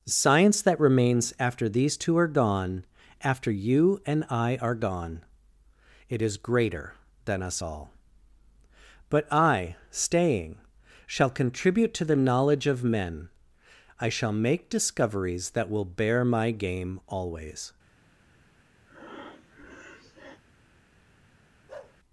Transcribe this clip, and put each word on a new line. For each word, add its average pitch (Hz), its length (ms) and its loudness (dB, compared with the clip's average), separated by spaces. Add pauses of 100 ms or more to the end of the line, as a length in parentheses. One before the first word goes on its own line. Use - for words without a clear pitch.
Science 180 560 4
that 180 180 2
remains 123 600 4
after 123 300 -2
these 127 260 0
two 165 220 0
are 170 100 4
gone 98 580 0 (360)
after 131 300 -2
you 135 540 2
and 151 240 -2
I 120 280 0
are 120 180 -2
gone! 90 460 -6 (880)
It 113 120 -4
is 107 160 -2
greater 113 580 0 (300)
than 95 180 -2
us 90 180 -6
all. 76 340 -10 (1160)
"But 147 220 0
I, 127 440 2 (160)
staying, 110 680 0 (480)
shall - 240 0
contribute 185 680 0
to 175 100 -2
the 151 100 2
knowledge 135 500 2
of 131 180 0
men; 90 460 -2 (720)
I 117 100 -2
shall 113 220 -2
make 117 380 0
discoveries 101 840 -2
that 110 180 -4
will 104 160 -2
bear 110 380 0
my 117 280 0
game 92 560 -6
always. 82 680 -10 (4000)